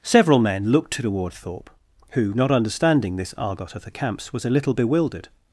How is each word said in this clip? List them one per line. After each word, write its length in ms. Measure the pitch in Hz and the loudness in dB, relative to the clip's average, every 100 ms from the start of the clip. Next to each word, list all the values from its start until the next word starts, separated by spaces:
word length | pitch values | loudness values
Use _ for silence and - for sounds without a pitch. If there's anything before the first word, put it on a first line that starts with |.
Several 360 | - 240 175 135 | 6 4 6 4
men 300 | 107 98 104 | 4 0 2
looked 200 | 143 - | 2 0
toward 400 | - 117 98 90 | -6 -4 -4 -6
Thorpe, 360 | - 92 87 - _ _ _ _ | -8 -12 -12 -16 _ _ _ _
who, 220 | 135 101 | -2 0
not 180 | 113 135 | 0 2
understanding 640 | 131 110 - 165 151 104 | 2 0 0 2 2 0
this 180 | 92 92 - | -6 -8 -6
argot 380 | 107 95 92 | -6 -6 -10
of 80 | 104 | -14
the 80 | - | -16
camps, 420 | - 131 101 - | -6 -6 -6 -8
was 120 | 120 | -6
a 40 | 120 | 0
little 240 | 139 139 | 0 0
bewildered. 580 | 127 117 160 151 107 - _ _ | 0 0 0 -2 -6 -16 _ _